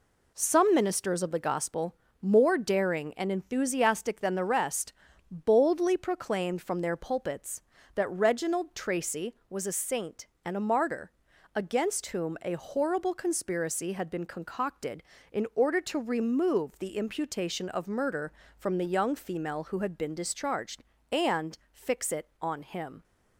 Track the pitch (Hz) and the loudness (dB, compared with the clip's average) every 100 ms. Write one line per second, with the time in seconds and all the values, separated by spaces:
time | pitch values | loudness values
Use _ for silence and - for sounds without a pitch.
0 | _ _ _ - - 320 403 330 202 190 | _ _ _ -4 4 6 8 6 4 0
1 | 196 175 175 165 151 135 - 165 170 - | 0 -2 0 0 0 -2 -2 -4 -4 -6
2 | _ _ 190 214 285 359 202 190 190 160 | _ _ 6 8 8 4 2 2 4 0
3 | 151 - 190 190 - 254 269 262 226 220 | -4 -4 -2 -2 -2 -2 0 4 4 2
4 | - 208 190 185 185 254 147 - - _ | -4 -2 -2 0 0 0 0 -2 -6 _
5 | - - _ 175 - 220 294 339 349 370 | -20 -20 _ -4 6 8 8 4 2 0
6 | - 359 - 196 180 180 - 175 170 170 | -2 -6 -2 -2 0 -4 -4 -2 0 -2
7 | - 156 - 139 - - _ - - - | -2 -4 -2 -6 -8 -12 _ -20 -8 -2
8 | 190 185 220 240 339 349 330 - - 180 | -2 4 2 4 0 0 -2 -6 -2 -2
9 | - 156 208 _ _ 190 190 190 - 247 | -2 -4 -6 _ _ -6 -4 -4 -2 -2
10 | 165 - - _ - 190 214 233 320 170 | -4 -10 -20 _ -6 -2 2 2 2 -2
11 | - _ _ _ _ 214 190 240 359 - | -10 _ _ _ _ -6 0 0 2 -2
12 | - 190 160 160 - 175 - 277 302 370 | -4 -4 -2 -4 -4 -4 -4 0 2 2
13 | 370 359 359 320 - 170 160 - 170 190 | 0 -2 -2 -2 -2 -2 -2 -2 -4 -4
14 | 170 175 170 - 165 - 262 - 135 113 | -4 -4 -6 -8 -10 -4 -4 -4 -8 -8
15 | - - - - 220 - 269 359 - 302 | -14 -20 -6 -4 -2 2 4 2 -2 -4
16 | 226 240 226 254 359 233 151 - 190 208 | -2 0 2 2 4 2 0 -6 -6 -4
17 | 220 - 302 - 170 - 180 - 180 214 | -4 -4 -4 -2 -4 -4 -4 -6 -4 -2
18 | 277 160 151 - - - 202 185 175 185 | -2 -4 -8 -12 -20 -6 -2 0 0 0
19 | 220 285 - 175 156 151 156 185 202 165 | 0 -2 -6 -6 -4 -6 -4 -4 -4 -4
20 | 151 160 175 - 285 196 123 - _ _ | -6 -4 -6 -4 -4 -4 -6 -14 _ _
21 | _ 285 339 165 160 - _ - - 240 | _ 0 2 0 -2 -10 _ -10 -4 -2
22 | - 151 - _ 165 147 143 185 151 - | -2 -4 -6 _ -6 -6 -8 -8 -8 -12
23 | _ _ _ | _ _ _